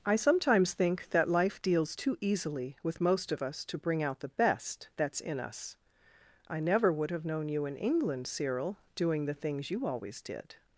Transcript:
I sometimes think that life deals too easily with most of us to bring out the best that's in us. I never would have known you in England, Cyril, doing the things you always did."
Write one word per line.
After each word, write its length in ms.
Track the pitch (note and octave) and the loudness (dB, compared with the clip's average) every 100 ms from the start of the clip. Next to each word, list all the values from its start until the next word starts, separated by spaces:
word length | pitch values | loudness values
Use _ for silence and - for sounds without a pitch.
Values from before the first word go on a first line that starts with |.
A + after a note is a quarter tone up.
I 120 | - | 4
sometimes 580 | G#3+ C#4+ F4+ - G#3+ F#3 | 4 6 4 6 6 4
think 380 | - F3 F3+ - | 2 0 0 0
that 180 | E3+ D#3+ | 2 4
life 320 | F3 F#3+ - | 4 2 0
deals 340 | F#3 E3+ D#3 | 2 2 2
too 240 | - C#4 - | -2 -2 -2
easily 560 | G3+ G3 D#3+ C#3+ B2+ - | -2 -2 -2 -4 -6 -4
with 160 | E3 - | -6 0
most 320 | F3 F#3 - | 2 2 0
of 100 | D3+ | -4
us 220 | C3 - | -4 -6
to 120 | - D#3 | -8 -6
bring 240 | E3 D#3+ | -2 0
out 200 | D3 C3+ | -2 -4
the 80 | D3+ | -8
best 600 | - A3+ A2+ - - - | 2 2 2 -4 -14 -14
that's 240 | - D3 - | -4 -4 -2
in 220 | - C#3 | -6 -6
us. 360 | - - - - _ _ _ _ _ _ _ | -6 -10 -16 -16 _ _ _ _ _ _ _
I 140 | D#3+ | -4
never 320 | D#3 G#3+ G#3 | 2 4 4
would 180 | D#3 D3+ | 2 -2
have 140 | E3+ | -2
known 240 | D#3+ D#3 D3+ | -4 -4 -2
you 180 | D3 C#3+ | -2 -2
in 100 | C#3+ | -2
England, 520 | - E4 A3+ C3 B2+ | 0 2 0 -2 -6
Cyril, 480 | - C#3 B2+ D#3 G#3 _ | -4 -2 -2 -4 -6 _
doing 300 | - E3+ D#3 | -2 0 0
the 100 | C#3+ | -2
things 360 | D3 D3+ C#3+ C#3 | -4 -4 -4 -4
you 140 | G#3+ | -4
always 360 | B3 B2+ G2+ A2 | -2 -4 -6 -10
did." 340 | - C#2+ - - _ | -10 -10 -10 -20 _